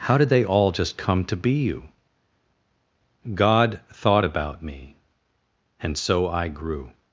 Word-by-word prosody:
How 120 - +4
did 145 -1 +4
they 125 -3 +5
all 100 -1 +3
just - - -3
come 90 0 0
to - - -4
be 95 +8 0
you? 135 -4 -2 1.5
God 110 +2 +3
thought 105 0 +3
about 75 +2 -4
me, 70 -3 -14 0.9
and 75 -3 -5
so 90 +4 +1
I 85 0 -3
grew. 75 -4 -9
90 Hz, 145 wpm, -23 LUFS, 80-110 Hz, 1.5 s, they